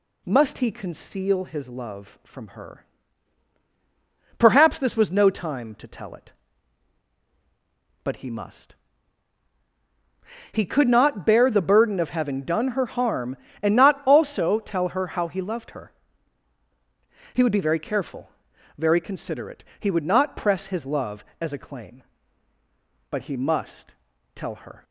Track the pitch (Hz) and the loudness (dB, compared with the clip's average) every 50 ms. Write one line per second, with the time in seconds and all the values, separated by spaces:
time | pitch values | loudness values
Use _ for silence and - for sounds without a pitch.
0 | _ _ _ _ _ 175 190 262 302 - - - 254 233 - - - 180 160 - | _ _ _ _ _ 2 4 4 4 2 0 -2 -4 -4 -4 -6 -8 -8 -8 -8
1 | - - - 190 190 196 196 185 185 - - 151 131 127 120 127 123 113 101 101 | -12 -10 -8 -6 0 0 0 -2 -2 -6 -8 -8 -8 -8 -10 -10 -8 -8 -10 -10
2 | 101 - - _ _ _ - 135 113 101 - 113 98 85 90 - _ _ _ _ | -12 -16 -20 _ _ _ -14 -14 -14 -14 -14 -14 -14 -14 -16 -20 _ _ _ _
3 | _ _ _ _ _ _ _ _ _ _ _ _ _ _ _ _ _ _ _ _ | _ _ _ _ _ _ _ _ _ _ _ _ _ _ _ _ _ _ _ _
4 | _ _ _ _ _ _ _ _ - 220 175 269 311 311 - - 269 247 - 220 | _ _ _ _ _ _ _ _ 6 6 8 8 6 4 4 0 -4 -2 2 2
5 | 214 147 175 202 208 196 196 - - 160 143 127 117 110 110 - - 113 - - | 0 2 2 4 4 4 2 0 -8 -6 -6 -6 -8 -12 -14 -16 -16 -18 -14 -12
6 | 107 90 - - _ - _ _ _ _ _ _ _ _ _ _ _ _ _ _ | -12 -12 -12 -16 _ -20 _ _ _ _ _ _ _ _ _ _ _ _ _ _
7 | _ _ _ _ _ _ _ _ _ _ _ _ _ _ _ _ _ _ _ _ | _ _ _ _ _ _ _ _ _ _ _ _ _ _ _ _ _ _ _ _
8 | _ 143 123 - - 127 117 110 92 - - - - _ - _ _ _ _ _ | _ -8 -8 -6 -8 -8 -8 -8 -10 -12 -16 -20 -20 _ -20 _ _ _ _ _
9 | _ _ _ _ _ _ _ _ _ _ _ _ _ _ _ _ _ _ _ _ | _ _ _ _ _ _ _ _ _ _ _ _ _ _ _ _ _ _ _ _
10 | _ _ _ _ _ - - - - - - 220 202 - - 285 285 240 240 240 | _ _ _ _ _ -20 -20 -20 -20 -4 -2 -2 -2 0 2 2 4 4 6 4
11 | 269 294 - 214 151 - 214 233 247 262 208 208 170 147 202 214 226 214 202 180 | 4 4 0 0 2 4 6 6 4 4 4 0 2 6 6 6 6 4 2 -2
12 | 165 - - 170 151 143 135 135 135 143 165 202 247 269 214 269 254 247 - 247 | -2 -2 -2 -4 -4 -2 -4 -6 -4 -2 -2 -2 -2 -2 -2 -4 -4 -4 -2 -2
13 | 254 233 170 131 123 123 131 _ _ - - - - 208 208 240 262 294 285 285 | -2 0 -2 -2 -4 -6 -8 _ _ -20 -12 -2 0 2 4 6 6 6 4 2
14 | - 262 285 311 320 - - - 170 165 202 220 - - - 185 180 175 - 185 | 4 6 6 6 6 2 -2 -2 0 0 0 -2 -2 -4 -4 -2 -2 -2 -2 -4
15 | 185 165 - 185 175 165 143 185 180 190 220 233 - - - - 82 - _ _ | -6 -4 -4 -4 -4 -4 -4 -6 -6 -4 -8 -8 -10 -12 -16 -16 -16 -16 _ _
16 | _ _ _ _ _ _ _ _ _ _ _ _ _ _ _ _ _ _ _ _ | _ _ _ _ _ _ _ _ _ _ _ _ _ _ _ _ _ _ _ _
17 | _ _ _ _ - - _ - 247 240 196 208 147 156 160 160 - - 214 208 | _ _ _ _ -20 -6 _ 2 2 2 2 0 0 0 0 -2 -2 -2 -2 -2
18 | 175 - - 95 - _ _ _ _ _ _ _ _ _ _ - 156 160 165 175 | -2 -4 -12 -16 -16 _ _ _ _ _ _ _ _ _ _ -2 0 2 2 2
19 | 170 - 196 - - - 165 131 110 95 - _ - _ - _ - 202 165 165 | 0 -2 -10 -8 -6 -8 -6 -6 -8 -10 -12 _ -20 _ -20 _ -4 0 0 0
20 | 143 160 190 247 285 - - - - 214 190 180 - - 190 170 131 135 151 143 | 0 2 2 2 2 0 -4 -2 0 0 0 0 -4 -6 -6 -6 -4 -4 -4 -4
21 | 123 107 104 101 - _ _ _ 165 151 147 131 - - 143 127 104 87 120 135 | -4 -4 -8 -12 -16 _ _ _ -6 -6 -6 -8 -10 -12 -14 -12 -12 -14 -18 -20
22 | _ _ _ _ _ _ _ _ _ _ _ _ _ _ _ _ _ _ _ _ | _ _ _ _ _ _ _ _ _ _ _ _ _ _ _ _ _ _ _ _
23 | _ _ - 131 - - 139 123 131 151 160 135 95 - - - - - _ _ | _ _ -8 -8 -6 -6 -4 -2 0 0 0 -2 -2 -8 -16 -18 -18 -20 _ _
24 | _ _ _ _ _ _ _ - 160 123 107 - - - - - _ _ | _ _ _ _ _ _ _ -10 -10 -8 -10 -10 -16 -20 -20 -20 _ _